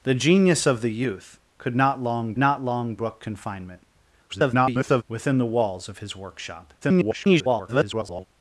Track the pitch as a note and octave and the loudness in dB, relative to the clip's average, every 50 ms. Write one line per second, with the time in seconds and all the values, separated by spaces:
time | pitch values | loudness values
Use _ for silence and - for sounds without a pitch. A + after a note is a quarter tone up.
0 | _ C3 C3+ B2+ C3 D3+ F3+ G3 F#3+ F#3 E3 - - D3+ C3 A2 A#2 A#2 A2 A2+ | _ 0 0 2 4 4 6 6 6 4 4 4 2 0 0 2 -2 -4 -2 -2
1 | B2+ B2 F#2+ F2+ - - - _ _ _ _ _ - C3 A#2+ B2+ C3+ C3+ C3+ C3 | -4 -4 -6 -8 -14 -20 -20 _ _ _ _ _ -8 -2 2 2 2 2 2 0
2 | B2 A#2+ A#2 A#2+ A2+ A2+ G#2 A#2+ C#3 C#3+ C#3+ B2+ C3+ B2 A#2+ A#2+ A#2+ A#2 G#2+ G2+ | -2 -2 -2 -2 -4 -4 -2 0 0 0 0 0 -4 -4 -2 -2 -4 -4 -6 -6
3 | A2+ A2 - _ - A#2 G#2+ G2 - A2 G2 F#2+ F#2 F2+ F2+ F2+ _ _ _ _ | -6 -6 -6 _ -10 -10 -10 -8 -8 -10 -10 -10 -12 -16 -16 -20 _ _ _ _
4 | _ _ _ _ _ _ - G2 D#3 C3+ A#2+ B2+ C3 C3 A#2+ B2 C3 - D3 B2 | _ _ _ _ _ _ -2 0 0 2 4 4 4 4 2 -2 0 2 0 0
5 | - - A2+ A2+ - C#3+ C3+ B2+ B2 A#2 A2+ A#2+ A2+ G2+ F#2 F#2+ - - G2+ - | 0 -4 -10 -4 -2 0 2 2 0 0 0 0 0 0 -2 -8 -12 -14 -14 -14
6 | G#2+ G2 - F#2 G2 F#2 - - - - E2+ E2 F#2 _ - _ - C#3+ F#3 F3+ | -12 -12 -12 -12 -12 -14 -14 -14 -14 -14 -14 -16 -18 _ -20 _ 0 4 4 4
7 | - G#2+ - - - G3 F#3 D#3 B2+ B2+ A#2+ G#2+ F#2+ - A2+ C#3 D#3 - - A3 | 4 2 -2 0 4 4 4 4 4 2 0 0 -2 0 0 0 0 0 -4 -6
8 | G2+ - F2+ F2+ F#2+ _ _ _ | -6 -6 -10 -12 -14 _ _ _